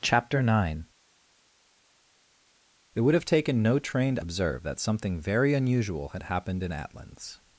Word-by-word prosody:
CHAPTER 120 Hz, +4 st, +3 dB
nine 95 Hz, -10 st, +1 dB, 2.1 s
It 115 Hz, -, 0 dB
would 140 Hz, +6 st, +5 dB
have 170 Hz, -1 st, +3 dB
taken 155 Hz, -7 st, +2 dB
no 115 Hz, +5 st, +4 dB
trained 130 Hz, -3 st, 0 dB
observe 85 Hz, +2 st, -3 dB
that -, -, -5 dB
something 105 Hz, -6 st, -2 dB
very 120 Hz, -, +2 dB
unusual 115 Hz, -, 0 dB
had -, -, -10 dB
happened 90 Hz, +1 st, -4 dB
in 90 Hz, -2 st, -5 dB
Atlans. 75 Hz, -3 st, -12 dB
110 Hz, 135 wpm, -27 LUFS, 90-130 Hz, 2.1 s, would